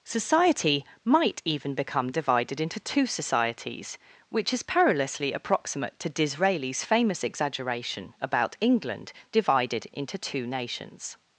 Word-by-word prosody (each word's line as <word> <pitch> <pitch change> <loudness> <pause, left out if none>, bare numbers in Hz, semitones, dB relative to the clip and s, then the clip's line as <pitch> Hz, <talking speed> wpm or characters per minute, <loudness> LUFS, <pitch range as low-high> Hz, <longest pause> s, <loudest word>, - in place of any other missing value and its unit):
Society 230 - +3 0.2
might 315 +7 +4
even 145 -3 -2
become 130 -2 -1
divided 135 -2 +1
into 160 +7 -3
two 280 +4 +1
societies; 120 - -2 0.3
which 220 0 0
is 250 -2 -1
perilously 145 - +2
approximate - - -2
to 170 - -4
Disraeli's 155 -2 0
famous 220 -6 +2
exaggeration 130 -4 -4
about - - 0
England 235 +1 +1 0.2
divided 125 - +2
into 140 +7 -7
two 135 -9 -4
nations. 125 -2 -7
150 Hz, 115 wpm, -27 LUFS, 130-220 Hz, 0.3 s, might